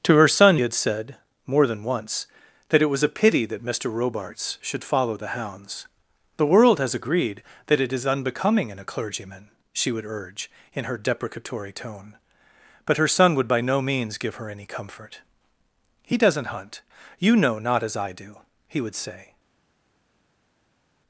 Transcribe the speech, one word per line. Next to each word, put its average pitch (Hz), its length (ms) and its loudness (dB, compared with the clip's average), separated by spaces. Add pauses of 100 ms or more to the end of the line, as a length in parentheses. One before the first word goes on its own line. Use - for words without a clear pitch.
To 165 120 6
her 151 120 8
son 196 320 6
had 117 140 -2
said, 113 420 -4 (300)
more 139 200 2
than 107 180 -4
once, 110 420 -6 (440)
that 151 100 6
it 151 100 4
was 135 120 0
a 147 60 4
pity 170 380 2
that 107 160 -10
Mister 120 280 -4
Robarts 113 720 -6
should - 200 -6
follow 123 360 0
the 104 180 -8
hounds. 98 500 -12 (520)
"The 151 100 2
world 208 300 8
has 127 160 0
agreed 123 480 -2 (240)
that 139 160 4
it 127 100 -2
is 127 140 -4
unbecoming 139 640 0
in 98 80 -12
a 98 60 -16
clergyman," 101 680 -10 (240)
she - 180 -2
would 110 140 -6
urge, 101 440 -10 (220)
in 127 140 -6
her 123 100 -6
deprecatory 110 800 -6
tone. 104 420 -14 (680)
But 151 100 2
her 151 120 2
son 180 260 6
would 131 120 2
by 120 140 2
no 131 220 0
means 127 340 -4
give 110 200 -6
her 110 120 -10
any 104 160 -12
comfort. - 560 -14 (880)
"He 240 100 0
doesn't 156 300 4
hunt, 101 340 -12 (380)
you 220 180 6
know 127 220 4
not 117 240 0
as 110 120 -4
I 101 200 -4
do," - 240 -18 (280)
he - 140 -4
would 110 140 -4
say. - 400 -12 (1800)